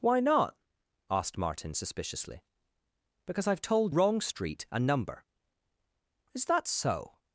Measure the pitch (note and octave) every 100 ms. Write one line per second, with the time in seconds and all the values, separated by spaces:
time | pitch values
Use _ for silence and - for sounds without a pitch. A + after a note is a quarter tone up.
0 | A#3+ B3+ B3+ D4+ C#3+ _ _ _ _ _
1 | _ F#2+ F2+ - E2+ D2+ D#2+ D2 - -
2 | E2 - - - _ _ _ _ _ _
3 | _ _ - F3+ F#3+ G3 - A3 A3 D3
4 | G3 A3 - - E2+ D2+ - A#2 B2+ C#3+
5 | F#2+ - _ _ _ _ _ _ _ _
6 | _ _ _ B3+ - E4+ - - C3 E2
7 | - _ _